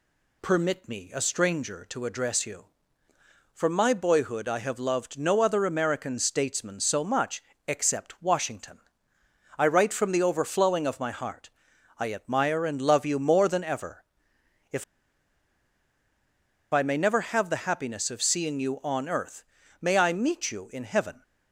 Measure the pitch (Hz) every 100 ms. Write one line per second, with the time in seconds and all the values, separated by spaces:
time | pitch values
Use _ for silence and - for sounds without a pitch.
0 | _ _ _ _ - 180 170 185 - 107
1 | 90 123 - - 175 165 117 87 - 131
2 | 120 107 123 117 113 92 - _ _ _
3 | _ _ _ _ _ - 165 175 233 220
4 | 175 160 123 113 110 117 127 120 127 127
5 | - 139 156 208 220 208 190 160 160 143
6 | 139 123 - 156 139 - 104 101 - 147
7 | 165 254 139 - _ _ - 147 - 120
8 | - - 175 160 - 107 - - _ _
9 | _ _ _ _ _ - 156 170 214 -
10 | 202 180 180 160 151 - 190 180 143 -
11 | 123 107 120 - - _ _ _ _ -
12 | 117 101 - 160 147 160 165 139 139 147
13 | 147 143 139 175 196 180 160 131 87 -
14 | _ _ _ _ _ _ _ 135 - _
15 | _ _ _ _ _ _ _ _ _ _
16 | _ _ _ _ _ _ _ 147 139 143
17 | 196 220 - 226 185 156 - 175 131 107
18 | - 123 - 175 160 143 135 135 147 131
19 | 143 160 92 - _ _ _ _ 175 190
20 | 175 175 262 349 - 104 92 131 113 208
21 | 110 - _ _ _